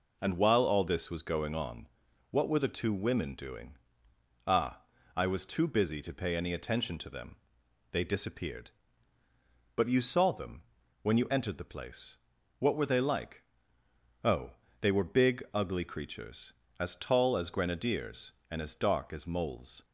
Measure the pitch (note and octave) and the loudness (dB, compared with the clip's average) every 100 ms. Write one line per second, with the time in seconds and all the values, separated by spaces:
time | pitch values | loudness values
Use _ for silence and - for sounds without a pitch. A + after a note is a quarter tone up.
0 | _ _ G2 F2+ G#2 A#2+ B2+ G2+ F2+ F2 | _ _ -4 2 4 6 4 2 2 0
1 | - E2 - D#2+ D2+ D#2+ C2+ A1+ A1 _ | -2 -6 -2 -2 0 -2 -4 -8 -16 _
2 | _ _ _ C3 D3 D3+ C3+ - A2+ G2+ | _ _ _ -2 0 0 0 -2 -2 0
3 | G#2+ B2+ D2 C2 C2+ A#1 B1 - _ _ | 0 0 -2 -6 -10 -10 -12 -18 _ _
4 | _ _ _ _ - F#2 C2+ - _ _ | _ _ _ _ 2 2 2 -8 _ _
5 | _ - F#2 F#2+ - - E3 A2 F2 D2+ | _ 0 0 0 -4 -2 2 2 2 -2
6 | D#2 C#2+ F2+ E2+ F2 F2 - A2+ - D#2+ | -8 -4 -2 0 0 -2 -2 -2 -2 -6
7 | - C2 A#1+ - _ _ _ _ _ F2 | -8 -10 -12 -16 _ _ _ _ _ -2
8 | F2+ G2 - - E2 A#1+ - _ _ _ | 0 -2 -2 -6 -8 -8 -14 _ _ _
9 | _ _ _ _ _ _ _ - A#2 B2+ | _ _ _ _ _ _ _ -2 2 2
10 | A#2+ F3 F#3 - B1 B1 _ _ _ _ | 4 4 4 2 -10 -12 _ _ _ _
11 | G#2+ A2+ A#2+ C3+ A2 D#2+ - D2 B1+ - | 2 4 4 0 0 -6 -8 -10 -10 -10
12 | - - _ _ _ _ C#3 C#3+ C#3 B2+ | -14 -16 _ _ _ _ 0 2 2 2
13 | C3+ A2 - - _ _ _ _ _ _ | 2 -2 -4 -16 _ _ _ _ _ _
14 | _ _ A#2 E2 B1 - _ _ G#2 G2 | _ _ 2 2 0 -16 _ _ 4 4
15 | E2+ B2+ B2+ B2 - G#2 F#2 F2+ E2 - | 4 6 4 4 -4 -2 0 -2 -2 -6
16 | C#2+ - A1+ - - _ _ _ F2+ - | -8 -10 -12 -12 -16 _ _ _ -4 -4
17 | - B2+ B2+ G#2+ E2+ - F2 E2+ A#2+ F2+ | 2 4 4 2 0 -2 -2 -2 -2 -2
18 | A1+ A1+ - _ _ D#2+ D#2 - G#2+ E2 | -4 -10 -10 _ _ -6 -6 -2 2 0
19 | - D#2 - F2 D#2+ A#1+ B1 - _ | -2 -10 -4 -4 -4 -6 -10 -12 _